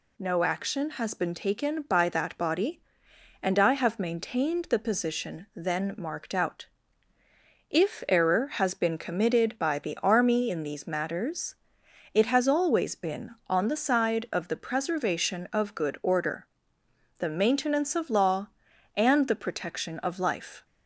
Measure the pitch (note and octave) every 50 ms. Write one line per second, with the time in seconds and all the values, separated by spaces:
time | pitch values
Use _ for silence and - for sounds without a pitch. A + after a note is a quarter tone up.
0 | _ _ _ _ G3 F#3 F3+ F3 E3+ D#3+ D#3 - - - - C#4 C#4+ D#4 - -
1 | A#3 A3 - _ F3+ E3+ F3 - - G3 G#3 G#3 C#4+ C#4+ D#4 D#4+ C#4+ _ F#3+ F3
2 | F3 F3 - E3 F3 E3 - - F3 D#3+ D#3 E3 G3+ D4 F4 _ _ _ _ _
3 | _ _ - - - - - _ - F#3+ F#3+ G3+ G3 A3+ - - C4 A3 - -
4 | F#3 E3 E3+ E3+ - - - B3 C4+ D#4 E4+ F4 E4+ - - G#3+ A3 A#3 G3+ -
5 | - D#3+ D#3 - - D#3+ D#3 D#3+ G3 _ _ F3+ E3 F#3 F3 F#3 G3 G3 G3 -
6 | E3+ D#3+ D3+ D3+ - - - F#3 F3 - - - - _ _ _ _ _ _ _
7 | _ _ _ _ _ _ _ _ _ _ _ _ _ _ - D#4+ F#4+ G4+ - -
8 | - - F#3+ E3+ E3 E3 E3+ G#3+ C4+ C#4+ - - G3 F#3 F#3 _ - E3 E3 D#3+
9 | - - E3+ F#3 G#3+ A#3 A#3 A#3 A3+ A3 A3 _ E3+ D#3 D3 D3 - D#3 - -
10 | - F#3+ G#3+ A#3+ B3 B3 A#3+ B3 B3 A#3 F3+ E3 D#3 D3 D3 D3 - - D#3 D3+
11 | D#3 E3 E3+ F3 G#3+ C#4+ F4 - - - - _ _ _ _ _ _ _ - -
12 | - - _ G#3+ G#3+ A3 B3+ B3+ B3 C4+ C#4 E4 F#4 E4+ B3 F3+ D#3+ D#3 - _
13 | - D#3+ C#3+ B2 - - - _ _ - F#3 F#3 F#3+ A3+ D4+ D4+ - - B3+ A#3
14 | A3+ A3+ A3+ A3+ A3+ - - F3+ E3+ - D#3+ - - - B3+ C4+ C#4 - E4 D#4
15 | C4+ G3+ E3+ E3+ - - F#3+ F3 F3+ - - G#3+ G#3+ G#3 - - D#3 C#3+ - -
16 | - F#3 F#3 F3+ E3+ D#3+ - - - _ _ _ _ _ _ _ _ _ _ _
17 | _ _ _ _ - D#3+ D#3 E3 G3 A3+ C#4 C#4 - D4+ D4 D4 D4 C#4+ - E4+
18 | D#4+ - A3+ G#3 F#3+ F#3+ F#3 F#3+ G3+ - _ _ _ _ _ _ _ _ _ G3
19 | A3 B3 C#4 D4 C#4 C4+ A3 - - - - - - E3+ - - - E3+ D#3+ -
20 | - F3+ F#3 F#3+ F#3 E3+ A#2 - - - - - _ _ _ _ _